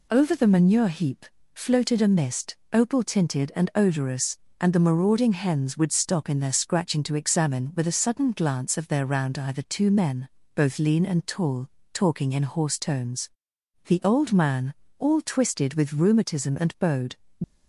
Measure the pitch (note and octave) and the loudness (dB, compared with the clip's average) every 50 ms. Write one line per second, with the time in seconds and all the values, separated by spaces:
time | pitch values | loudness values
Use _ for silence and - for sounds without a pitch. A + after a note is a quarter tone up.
0 | _ _ A3 B3+ D4+ D4 F4 - B3 G#3 F#3+ F3+ F3+ F#3 G#3 A#3 A#3 F#3+ D#3 - | _ _ 2 2 2 2 2 2 4 4 6 6 6 6 4 4 2 0 0 -2
1 | F3 C3+ - _ - - _ _ - _ _ - - - B3+ B3+ A#3 - A#3+ G#3+ | -4 -4 -4 _ -16 -20 _ _ -20 _ _ -10 -2 0 2 2 2 2 2 2
2 | A3 G3+ G3 F3 C#3+ B2+ B2 - - - - _ _ _ - A3+ A#3+ - - C4 | 4 4 4 2 2 -2 -4 -8 -10 -10 -16 _ _ _ 0 0 2 2 0 -2
3 | G#3+ - - G#3 F3 D3+ - C#3+ C#3 D3 - F3+ F3+ - _ G#3 G#3 F#3+ D#3+ D3+ | -2 0 0 0 0 0 0 -2 -2 -2 -2 -2 -2 0 _ 0 2 2 0 0
4 | C3+ C3 B2+ C3 - - - _ - - - _ - F#3 F3 F3 E3+ E3+ E3 E3 | -2 -4 -2 -4 -4 -6 -6 _ -16 -20 -8 _ -2 2 2 4 4 4 4 4
5 | F3+ G3+ A3 A3 B3 A#3+ F#3+ F3 G3+ F#3 D#3+ C#3 C3+ C3 - - D#3 D3+ - - | 2 2 2 2 2 0 0 0 -2 -2 -2 -2 -2 -4 -2 -2 -2 0 0 -4
6 | - - F#3+ D#3+ - - D3 C#3 C#3 C3+ C3 - - - - E3 F3 - - D3+ | -2 0 -2 -4 -2 -2 -4 -2 -2 -2 -2 -2 -2 0 -2 -2 -2 -2 -4 -4
7 | C#3+ - D3+ D3+ - - - F#3 D#3+ D3 C3 B2+ C3 C#3 F3 E3 D#3+ F3 E3+ - | -2 -2 -4 -4 -2 0 0 2 2 0 0 -2 -4 -4 -4 -2 -2 -2 -2 0
8 | - A#3 A#3 - C#4 C4 G#3+ - E3+ D3+ C3+ B2+ B2+ - - E3+ D#3 - D#3 C#3+ | -2 -2 -2 0 -2 -2 0 0 -2 -2 -2 -2 -4 -4 -4 -6 -2 -2 -2 -2
9 | C#3 C3 C#3 C3+ C3+ C3 C3+ D3 C3+ C3+ C3+ C#3+ C#3 _ - - G3+ G3+ G3 G#3+ | 0 -2 -2 -2 -2 -2 -4 -4 -6 -6 -6 -6 -8 _ -2 0 2 2 4 2
10 | F3+ C#3+ C3 B2+ C3+ - _ - - _ _ - D3+ C3+ - - D3+ D3+ D#3 D#3+ | 2 0 -2 -4 -8 -10 _ -20 -20 _ _ 0 0 0 2 0 0 2 2 2
11 | F3+ G3 F#3 E3+ - - - - F#3 C#3+ C3 B2 C3+ - _ - - _ _ - | 2 2 0 -2 -2 -4 -6 -4 -2 -2 -2 -4 -8 -10 _ -20 -20 _ _ 0
12 | G#3 E3+ C#3+ - C#3+ C3+ C3 C#3+ C#3+ B2+ - E3+ D#3 C#3+ - - - - C#3+ C3 | 0 0 0 0 -2 -2 0 -2 -2 -2 -2 -4 -2 -2 -4 -6 -4 -4 -4 -4
13 | B2 A#2+ B2 - - - _ _ _ _ _ _ _ _ _ _ _ - F3 F3 | -4 -6 -6 -8 -10 -12 _ _ _ _ _ _ _ _ _ _ _ 0 0 2
14 | - F#3+ A3+ C#4 D4+ A#3 A3 F3+ D#3+ C#3+ C3 B2+ B2+ C3+ D3 - - - - _ | 2 2 2 2 2 2 2 2 4 2 0 -2 -4 -6 -8 -12 -20 -20 -12 _
15 | C4+ C#4+ D#4 D#4 - - - C4 B3 - - - C#3+ C3+ D3 D#3+ D3+ C#3+ D3+ D3 | 0 0 0 0 -2 -2 -2 0 0 0 0 -2 -2 -2 0 -2 -2 -2 0 2
16 | E3 G3+ A3 A3+ G3 - E3 C#3+ - C#3 C#3 D3 E3+ E3 - _ G3 E3+ C#3+ C3 | 2 4 4 2 2 0 -4 -4 -4 -4 -2 -2 -2 -4 -2 _ -2 0 0 -2
17 | B2+ B2 - _ - - - _ - _ _ _ _ | -4 -6 -10 _ -20 -20 -12 _ -12 _ _ _ _